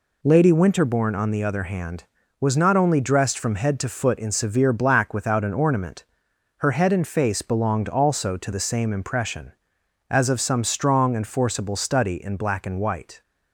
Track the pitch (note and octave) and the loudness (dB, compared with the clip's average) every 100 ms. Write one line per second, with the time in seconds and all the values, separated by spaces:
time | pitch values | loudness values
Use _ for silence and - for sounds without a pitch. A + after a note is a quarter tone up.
0 | _ _ C#3 E3 F3 D#3+ G3 F#3 C#3+ A#2 | _ _ 4 6 8 6 4 4 0 2
1 | A2 G2+ G#2+ G#2+ G#2 G2 E2+ G2 E2+ F2 | 0 0 -2 -2 -2 -2 -4 -6 -6 -10
2 | _ _ _ _ C#3 C3+ F3+ G3 F3+ D#3 | _ _ _ _ 0 2 4 4 4 2
3 | B2 C#3 C3+ - A#2+ G2+ C#3+ C#3 A#2+ - | 2 2 2 -2 -4 -2 -2 -2 -6 -2
4 | C3 A2 A2 - A2 A#2 C3+ A2+ B2+ B2+ | 0 0 -4 -4 -2 2 2 2 4 2
5 | G#2 G#2+ A2+ G#2+ G#2 G2 D#3 A#2+ F2 - | 2 -4 -2 -2 -2 -2 0 -2 -6 -12
6 | _ _ _ _ _ _ D3 A#2+ F#3 F#3+ | _ _ _ _ _ _ -2 0 0 0
7 | D#3 E3 B2+ G2 - A2+ A2+ G#2+ G2+ B2+ | 0 0 0 -2 -2 -2 0 0 -2 0
8 | D3 - G2+ F#2 - G2 - A#2+ A2+ G2+ | 0 0 -4 -6 -6 -6 -4 -2 -2 -4
9 | F#2 B2+ A2+ D#2 C2 _ _ _ _ _ | -4 -6 -6 -8 -14 _ _ _ _ _
10 | _ C3 B2+ B2+ - B2+ A2 - C#3+ C3+ | _ 0 0 -2 0 -2 -2 0 2 2
11 | B2+ A#2 G#2 - B2 - G2+ G2+ - C3+ | 2 0 -4 -2 -2 -2 -6 -6 -2 0
12 | G2+ F2 G2+ F#2+ G#2 F#2+ G2 F#2 G#2+ F2 | 0 -4 -6 -4 -4 -4 -4 -4 -4 -4
13 | - - _ _ _ | -10 -20 _ _ _